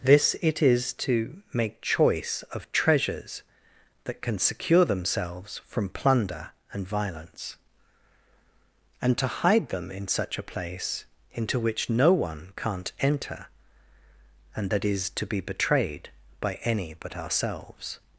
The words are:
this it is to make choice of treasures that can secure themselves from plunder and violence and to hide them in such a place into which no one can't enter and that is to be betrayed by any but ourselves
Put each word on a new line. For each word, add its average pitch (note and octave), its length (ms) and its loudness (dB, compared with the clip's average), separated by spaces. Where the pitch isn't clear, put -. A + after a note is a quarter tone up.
this C#3+ 380 6
it D#3+ 220 2
is B2 320 4
to B2 480 -2
make A2+ 300 -2
choice - 600 2
of - 200 -8
treasures - 680 0
that - 160 -6
can A2 160 -2
secure - 460 4
themselves F#2 840 -2
from G2+ 220 -2
plunder G2+ 600 0
and F#2+ 160 -4
violence F#2+ 680 -6
and B2+ 160 2
to C3 100 -2
hide F#3 400 2
them F2+ 240 -4
in F#2+ 160 -6
such - 300 -2
a G#2+ 40 -6
place - 600 -6
into A#2 280 -2
which A2+ 300 -2
no B2+ 220 6
one F2 440 0
can't F#2 440 -4
enter - 480 -2
and G2 140 -2
that G#2 140 0
is G2 260 0
to - 160 -6
be G2 140 -2
betrayed F#2 680 -2
by G2 240 -2
any F#2+ 360 -2
but - 160 -10
ourselves E2+ 840 -6